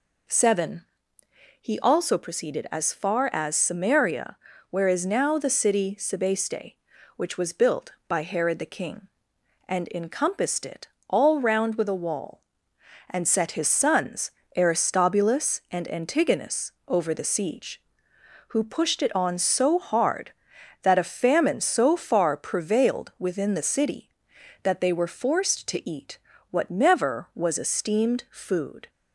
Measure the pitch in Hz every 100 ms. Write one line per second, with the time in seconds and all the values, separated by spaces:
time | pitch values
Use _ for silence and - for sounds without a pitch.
0 | _ _ _ - 233 190 156 170 _ _
1 | _ _ _ _ - _ - 214 233 320
2 | 339 196 - - 156 143 - 160 - -
3 | 196 226 269 - 151 151 - 180 190 294
4 | 220 127 - - - - _ 190 190 180
5 | 185 220 277 285 277 - 208 202 190 202
6 | - 185 190 196 - - - _ _ -
7 | - - 180 - 170 - 240 147 - -
8 | _ 170 170 180 170 165 170 - 175 -
9 | - _ _ _ _ _ - 185 180 175
10 | 165 - 330 392 165 - 131 - - _
11 | - 202 294 302 240 220 226 220 202 190
12 | 170 147 - - _ _ _ _ - -
13 | - 180 175 - 165 - 151 - 285 311
14 | 139 - - _ _ - 180 165 - 185
15 | 180 202 202 269 - - _ 180 170 165
16 | 165 294 320 170 - - - _ - 180
17 | 165 156 143 - 185 - - - _ _
18 | _ _ - - _ 220 220 - 330 -
19 | 269 190 180 180 - - 262 349 - 226
20 | 180 - - _ _ - - - 190 185
21 | 170 - 247 311 262 135 - - 254 339
22 | - 220 165 139 - 180 160 226 247 -
23 | - _ 180 180 202 185 - - 285 -
24 | _ _ _ - - - 190 185 180 170
25 | 170 - 262 330 392 - - - - 147
26 | - - _ - _ 175 - 185 302 339
27 | 139 120 - - 170 160 - - - 214
28 | 226 240 - - - 180 143 - - _
29 | _